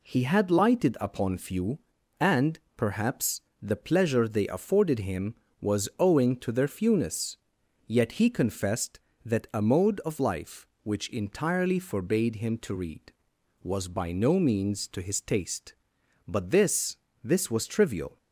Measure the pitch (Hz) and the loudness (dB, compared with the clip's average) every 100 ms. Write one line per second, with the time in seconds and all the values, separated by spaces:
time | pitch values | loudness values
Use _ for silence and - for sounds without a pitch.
0 | - 131 127 196 185 175 214 247 135 - | -2 -2 2 2 4 4 4 4 2 0
1 | 101 - 95 92 - 92 92 147 _ _ | -6 -2 0 0 -4 -2 -2 -4 _ _
2 | _ _ 190 139 151 160 _ - 107 101 | _ _ 2 4 2 -2 _ -4 -2 0
3 | 110 - - - _ _ 101 104 - 165 | -4 -2 -6 -6 _ _ -6 -6 0 0
4 | 180 127 113 107 98 92 - 196 190 120 | 2 2 2 0 -2 -6 0 2 2 0
5 | 95 92 101 - _ _ 101 104 101 - | -2 -4 -4 -8 _ _ 0 0 -2 2
6 | 185 156 123 127 - 117 143 - 220 208 | 4 6 4 0 -2 0 -2 0 2 2
7 | 85 - - - _ _ _ _ - 117 | 0 -4 -8 -10 _ _ _ _ 0 0
8 | 113 - 233 240 120 - 101 113 - - | 0 2 2 2 0 0 -2 -2 -6 -10
9 | _ _ 110 110 - 110 104 147 202 202 | _ _ -2 -2 -2 -2 2 4 2 0
10 | 160 156 127 82 - - - _ 107 104 | -8 -2 -2 -2 -8 -18 -20 _ -6 -4
11 | - 120 101 - 156 180 185 185 185 101 | -4 -6 -6 -4 -2 0 2 0 -2 -4
12 | 92 107 117 107 113 113 - 95 85 - | 0 2 2 -2 -4 -4 -4 -6 -6 -8
13 | - _ _ _ _ _ - 95 90 90 | -18 _ _ _ _ _ -4 -4 -4 -4
14 | 87 90 120 190 156 101 101 101 - - | -4 0 2 4 4 2 0 -4 -6 -8
15 | 98 95 - 113 85 - - _ _ _ | -6 -6 -2 -2 -2 -10 -12 _ _ _
16 | _ _ - 101 90 175 202 - - - | _ _ -4 -4 2 2 4 0 -4 -8
17 | _ _ 110 185 - 110 - - 190 90 | _ _ -2 -2 0 -2 -2 2 2 0
18 | 67 _ _ | -6 _ _